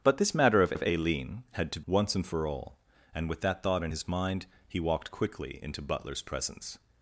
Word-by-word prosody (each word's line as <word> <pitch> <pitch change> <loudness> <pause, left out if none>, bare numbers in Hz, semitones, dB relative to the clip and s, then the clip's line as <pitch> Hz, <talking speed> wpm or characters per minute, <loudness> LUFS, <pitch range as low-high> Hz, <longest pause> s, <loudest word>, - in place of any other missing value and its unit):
But 135 - +7
this 205 0 +4
matter 130 - +8
of 90 - +4
of - - -2
Aileen 85 - 0
had 80 -7 -2
to 80 - -4
once 100 +3 +3
and 90 - 0
for 80 -2 -1
all. 70 -3 -7 0.4
And 80 +1 -3
with 80 - -5
that 95 -1 +1
thought 90 -3 +2
in 80 - -3
his 80 0 -4
mind 95 +1 -1 0.2
he 90 - -3
walked 80 -1 0
quickly - - -4
into 75 +1 -7
Butler's - - -4
presence. - - -5
90 Hz, 215 wpm, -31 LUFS, 80-95 Hz, 0.4 s, matter